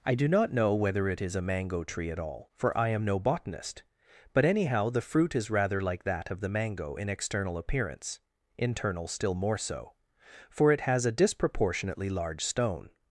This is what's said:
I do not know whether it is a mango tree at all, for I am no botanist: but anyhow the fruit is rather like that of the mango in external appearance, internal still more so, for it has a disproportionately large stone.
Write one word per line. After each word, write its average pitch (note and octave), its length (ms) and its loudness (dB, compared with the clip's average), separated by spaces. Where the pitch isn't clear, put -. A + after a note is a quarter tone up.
I C3 120 2
do C#3+ 120 2
not G3 260 2
know A2 200 4
whether G2+ 340 2
it F#2 140 -2
is F#2 140 -4
a F#2 80 0
mango F#2 400 -2
tree E2 260 -4
at E2 80 -4
all, D#2 380 -8
for - 200 0
I A#2 140 2
am A2 160 0
no G2 140 2
botanist: - 640 -4
but C3+ 120 4
anyhow C#3 440 2
the A#2+ 180 -2
fruit D#3+ 280 2
is A2 160 -2
rather G2+ 280 2
like F#2 260 -2
that F2 260 -4
of F2+ 100 -4
the G2 80 -2
mango G2 460 -2
in G2+ 120 -4
external G2 480 -2
appearance, E2+ 640 -4
internal G2+ 500 -2
still F#2+ 280 -2
more G2 240 0
so, - 340 -8
for D3+ 220 6
it C#3+ 180 2
has B2+ 160 2
a A#2+ 60 4
disproportionately G2 1000 0
large E2+ 340 -4
stone. F#2+ 460 -2